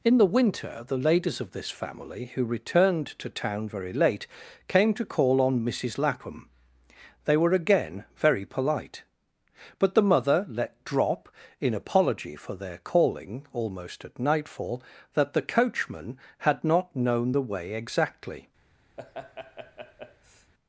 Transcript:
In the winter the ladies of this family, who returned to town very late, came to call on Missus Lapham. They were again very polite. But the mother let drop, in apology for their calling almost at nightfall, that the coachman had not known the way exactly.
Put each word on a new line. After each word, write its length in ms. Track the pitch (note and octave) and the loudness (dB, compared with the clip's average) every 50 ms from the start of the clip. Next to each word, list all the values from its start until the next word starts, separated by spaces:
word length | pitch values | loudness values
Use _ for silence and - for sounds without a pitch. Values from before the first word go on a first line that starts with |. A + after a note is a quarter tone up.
| _ | _
In 140 | A#3 B3 | 4 6
the 80 | B3 G#3+ | 6 6
winter 580 | F3 F3 B3+ B3+ G#3+ - - - F2 - - B2 | 6 6 4 4 4 2 -2 -10 -10 -10 -12 -6
the 140 | - C3+ | -4 -4
ladies 420 | B2+ B2+ D#3 E3+ F3+ E3+ E3 C3 - | 0 2 4 2 4 2 -2 -4 -4
of 120 | A2+ F2+ | -8 -8
this 180 | - F#2+ - - | -8 -10 -10 -10
family, 560 | - - - D2 C2 - C#2 C#2+ E2+ G#2 B2 A#2+ - | -8 -8 -8 -8 -8 -12 -12 -12 -10 -10 -10 -8 -4
who 100 | - B2 | -4 -2
returned 600 | A2+ A#2 A2 _ - - F3 F#3 G3 F3+ D#3+ C#3+ - - - | -2 -2 -6 _ 2 4 4 4 4 2 0 -4 -6 -10 -10
to 100 | - - | -12 -10
town 400 | _ - - A2 G#2 G#2 A2 G#2 | _ -6 -4 -4 -4 -4 -4 -4
very 240 | G#2+ G2+ F#2 F#2 F#2+ | -6 -6 -6 -4 0
late, 320 | C3+ E3 C#3+ G#2 G2 - _ - - - - - _ _ | 2 2 2 2 -2 -10 _ -16 -20 -20 -20 -20 _ _
came 280 | - - F#3 G#3 A3 G#3 | 2 2 4 4 4 0
to 100 | - A#3 | -2 -4
call 340 | - - - C#3 B2+ C3 C3 | -4 0 2 4 4 4 4
on 240 | C3 C3+ C3 A#2+ A2+ | 4 2 2 0 0
Missus 360 | A#2+ A2+ - - A#2+ - - | -2 -4 -4 -6 -6 -4 -2
Lapham. 500 | D3 D3 B2 - - - - - - _ _ _ _ _ _ _ _ _ - - - - _ _ _ | -2 -2 -2 -4 -10 -14 -14 -14 -18 _ _ _ _ _ _ _ _ _ -20 -20 -20 -20 _ _ _
They 120 | - D3+ | 2 2
were 160 | D#3 E3 E3+ F#3 | 4 4 2 2
again 520 | F#3 D#3+ G3+ G3+ D#3+ G2+ D#2 E2+ G2+ - _ _ | 0 2 2 2 2 2 -4 -10 -12 -14 _ _
very 280 | - - D#3 C3+ G2+ G2+ | 0 2 2 2 2 -4
polite. 600 | - - C3+ C3 C#3+ D#3 B2 C#2+ - - - - _ _ _ _ _ _ _ _ _ _ - - - - | -6 -4 -2 0 0 -2 -2 -6 -10 -18 -20 -20 _ _ _ _ _ _ _ _ _ _ -20 -20 -20 -2
But 160 | _ G3 F#3+ - | _ 0 4 4
the 80 | A#3 | 4
mother 460 | G#3 G3+ F3+ C3 A#2 C#3 D3 F3+ G#3 F3 | 6 6 4 4 4 2 2 2 0 -4
let 340 | A2+ A2+ A#2 - _ _ _ | -4 -4 -4 -4 _ _ _
drop, 440 | - C#3 C#3 G#2+ G#2 E3+ F2+ _ - _ - - - _ _ | -2 0 2 2 2 0 -4 _ -20 _ -20 -20 -20 _ _
in 160 | D#3+ B2+ A2 | -2 -2 -2
apology 600 | G2 - - - F#3+ F#3 C#3+ A2 - - E2+ D2+ | -2 -6 2 2 4 4 4 0 -4 -8 -12 -12
for 200 | - - - G#2 | -12 -10 -12 -10
their 240 | F2+ G2 F#2 F2 E2+ | -8 -8 -10 -10 -12
calling 680 | _ - - F3 E3 B2+ E2 C#2+ D2 F#2 G#2 C3+ D3 _ - | _ 2 4 4 4 4 0 -4 -10 -10 -12 -12 -12 _ -6
almost 500 | B2 A2+ G#2+ F#2+ F#2 F2+ F2 - - - | -4 -4 -4 -6 -8 -10 -12 -12 -14 -14
at 140 | - _ | -16 _
nightfall, 640 | - B2 C#3+ D#3 D#3 D3+ - - - F#2+ F#2 A#2 B2+ - - - - - _ _ | -4 0 0 0 0 -2 -8 -10 -8 -6 -6 -6 -8 -10 -20 -20 -20 -20 _ _
that 200 | D3+ C#3+ C#3 - | 0 0 2 0
the 100 | D#3 - | -4 -2
coachman 760 | - - A#3 B3 A#3+ - - - - F#2+ D#2+ D#2 G2+ B2+ - - - _ _ | 2 2 2 2 2 0 -4 -6 -6 -6 -10 -10 -12 -12 -14 -18 -20 _ _
had 240 | - D3+ C#3+ - - | 0 0 0 2 0
not 320 | D#3 D#3+ F3 F3+ _ _ | 2 2 2 0 _ _
known 380 | C3+ B2 B2 A#2+ A#2+ A#2+ B2 | -2 0 2 2 2 0 0
the 120 | B2+ C#3+ C3+ | 0 -2 -2
way 300 | A2+ G2+ F#2 E2+ F#2 G#2+ | -2 -6 -6 -6 -6 -8
exactly. 720 | A2+ A#2 A2+ - E3+ D#3 - _ _ - - D#2+ C2+ - _ _ _ _ _ _ _ _ _ _ - - - _ B2+ - - _ B2+ - - _ - - - _ - - - _ _ - - _ _ _ _ _ _ _ _ _ _ _ | -8 -8 -4 -2 -2 -2 -2 _ _ -12 -12 -12 -12 -14 _ _ _ _ _ _ _ _ _ _ -18 -18 -14 _ -16 -16 -14 _ -18 -18 -16 _ -18 -18 -18 _ -20 -20 -20 _ _ -20 -20 _ _ _ _ _ _ _ _ _ _ _